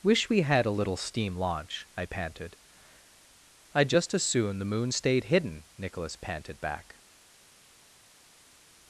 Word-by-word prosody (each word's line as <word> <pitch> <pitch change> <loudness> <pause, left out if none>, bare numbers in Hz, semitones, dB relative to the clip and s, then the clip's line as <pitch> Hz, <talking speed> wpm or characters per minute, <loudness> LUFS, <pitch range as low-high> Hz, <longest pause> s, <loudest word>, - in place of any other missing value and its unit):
"Wish 220 +4 +5
we 220 -5 +5
had 145 -7 +4
a 105 - +2
little 100 -3 -1
steam 100 -3 -3
launch," 90 -2 -4
I - - -5
panted. - - -8 1.2
"I'd 145 -2 +5
just 175 +3 +4
as 190 - +2
soon 105 -6 +2
the 100 +1 -3
moon 120 +3 -1
stayed 130 0 +2
hidden," 85 - +1
Nicholas - - -7
panted - - -9
back. - - -7
120 Hz, 135 wpm, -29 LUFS, 95-150 Hz, 1.2 s, Wish